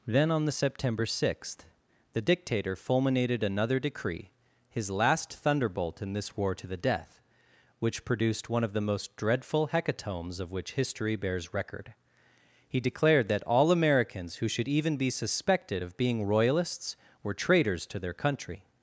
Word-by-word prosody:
Then 135 Hz, +7 st, +4 dB
on 155 Hz, -1 st, +2 dB
the 150 Hz, -, +1 dB
September 130 Hz, -4 st, -1 dB
sixth 105 Hz, -, -2 dB, 0.5 s
the 115 Hz, -, -1 dB
Dictator 115 Hz, -, +1 dB
fulminated 125 Hz, +1 st, +1 dB
another 110 Hz, +6 st, +1 dB
decree, 145 Hz, 0 st, -5 dB, 0.4 s
his 110 Hz, -4 st, -4 dB
last 110 Hz, +12 st, +2 dB
thunderbolt 115 Hz, -, -1 dB
in 100 Hz, -1 st, -5 dB
this 105 Hz, +1 st, -5 dB
war 100 Hz, -4 st, -1 dB
to -, -, -13 dB
the 95 Hz, 0 st, -7 dB
death, 90 Hz, -, -2 dB, 0.6 s
which 115 Hz, 0 st, -2 dB
produced 115 Hz, -1 st, -1 dB
one 120 Hz, 0 st, +1 dB
of 110 Hz, -3 st, -2 dB
the 110 Hz, -, 0 dB
most 100 Hz, -1 st, -3 dB
dreadful 130 Hz, +8 st, +1 dB
hecatombs 100 Hz, -, -3 dB
of 95 Hz, -2 st, -7 dB
which 95 Hz, -1 st, -6 dB
history 125 Hz, -5 st, -1 dB
bears 90 Hz, -4 st, -4 dB
record. -, -, -6 dB, 0.7 s
He 130 Hz, -, -1 dB
declared 135 Hz, 0 st, +4 dB
that 105 Hz, 0 st, 0 dB
all 140 Hz, +8 st, +5 dB
Americans 130 Hz, -, +3 dB
who 115 Hz, -, -1 dB
should 120 Hz, +3 st, -1 dB
even 155 Hz, +1 st, +1 dB
be 135 Hz, -1 st, +1 dB
suspected 125 Hz, -, 0 dB
of 90 Hz, 0 st, -9 dB
being 120 Hz, -4 st, +1 dB
Royalists 120 Hz, -, +2 dB, 0.3 s
were -, -, -4 dB
traitors -, -, +3 dB
to -, -, -7 dB
their 90 Hz, -1 st, -5 dB
country. 135 Hz, -4 st, -3 dB
115 Hz, 160 wpm, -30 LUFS, 100-140 Hz, 0.7 s, all